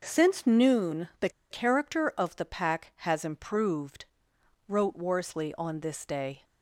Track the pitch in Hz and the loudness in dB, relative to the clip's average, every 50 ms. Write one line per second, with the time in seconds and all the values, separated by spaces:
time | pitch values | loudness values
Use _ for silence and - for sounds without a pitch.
0 | - - - - 330 370 392 - - 247 226 233 247 269 254 233 190 165 160 160 | -10 -2 4 6 6 6 6 2 2 4 6 6 6 6 6 4 2 -2 -4 -6
1 | 170 - _ _ - - _ _ _ _ - - 240 240 254 285 294 _ - 330 | -8 -10 _ _ -6 -6 _ _ _ _ -10 -2 0 2 2 2 0 _ -2 -2
2 | 311 277 - - 185 165 - - 170 _ - - 180 160 160 160 - - _ _ | -2 -2 0 -2 -4 -4 -2 -8 -8 _ -4 -2 -2 0 0 -2 -6 -16 _ _
3 | - 180 160 156 - 160 156 _ - - 208 214 220 202 165 147 143 139 - - | -2 -2 -2 0 -2 -8 -8 _ -10 -4 -2 0 0 0 -2 -2 -6 -10 -14 -20
4 | - _ _ _ _ _ _ _ _ _ _ _ _ - 196 208 202 196 - - | -20 _ _ _ _ _ _ _ _ _ _ _ _ -4 0 0 0 0 -2 -4
5 | 170 180 180 180 175 - - 160 156 151 - - 165 165 156 156 151 160 147 - | -4 -2 -2 -2 -4 -4 -6 -6 -6 -6 -6 -6 -6 -6 -6 -6 -6 -8 -8 -8
6 | - - 147 139 135 135 139 - _ _ _ _ | -8 -6 -6 -4 -4 -6 -8 -12 _ _ _ _